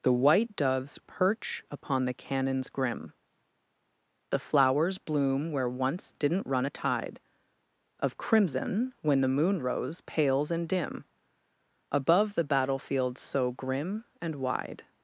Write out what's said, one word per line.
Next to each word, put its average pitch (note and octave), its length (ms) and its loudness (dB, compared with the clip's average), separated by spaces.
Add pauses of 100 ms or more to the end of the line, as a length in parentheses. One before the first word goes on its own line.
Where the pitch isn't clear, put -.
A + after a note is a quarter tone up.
The B2+ 100 6
white D3+ 420 4
doves C3 500 -2
perch - 640 -2
upon C3 360 -2
the B2+ 80 -2
cannons C3+ 560 -2
grim, C3 440 -4 (1160)
The C#3 80 0
flowers D3 580 2
bloom C#3+ 540 0
where C3 180 0
once C3 440 -2
didn't D#3+ 340 0
run C3 180 0
a C3+ 60 -2
tide - 500 -4 (800)
Of - 180 -2
crimson, A3 840 0
when C#3+ 180 2
the C3+ 80 2
moon D3+ 340 0
rose B2 400 -4
pales C#3+ 500 0
and E3+ 180 -2
dim - 340 -4 (880)
Above F3+ 440 2
the E3 100 2
battlefield C3+ 720 0
so B2+ 340 0
grim C#3+ 540 -4 (160)
and E3 140 -4
wide. - 480 -4 (200)